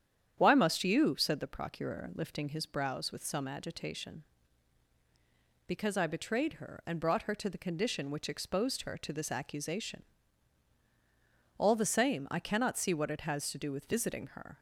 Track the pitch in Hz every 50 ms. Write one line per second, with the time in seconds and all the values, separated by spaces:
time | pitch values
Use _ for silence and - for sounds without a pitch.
0 | _ _ _ _ _ _ _ _ 175 208 277 277 180 160 - - - 180 202 277
1 | 320 196 135 - - - 156 139 - - - - 147 147 - - 139 131 101 -
2 | - - 180 - 165 - - 156 147 143 143 160 165 - - 147 139 135 131 151
3 | 151 - - - - - - 147 139 131 143 156 185 170 165 - - 151 - -
4 | - - - 160 - _ _ _ _ _ _ _ _ _ _ _ _ _ _ _
5 | _ _ _ _ _ _ _ _ _ _ _ _ _ - 180 - 208 214 190 202
6 | 170 156 165 160 - - 220 240 302 320 - - 151 - - - _ - 170 160
7 | 165 165 165 226 - - 208 - - 202 175 185 - 185 170 160 214 247 - -
8 | 139 139 143 156 - - 147 - - - - 185 233 269 - - - - 95 -
9 | - - 147 151 156 - 123 123 143 - - 147 143 - 165 214 - - - -
10 | - _ _ _ _ _ _ _ _ _ _ _ _ _ _ _ _ _ _ _
11 | _ _ _ _ _ _ _ _ _ _ _ - - 202 233 220 214 - - 226
12 | 240 285 240 135 139 - - 170 - - 208 214 254 226 - - - 196 175 151
13 | 151 147 151 - - 160 147 147 - - - 143 156 147 139 143 - - 202 233
14 | - - - - - - - - - - - -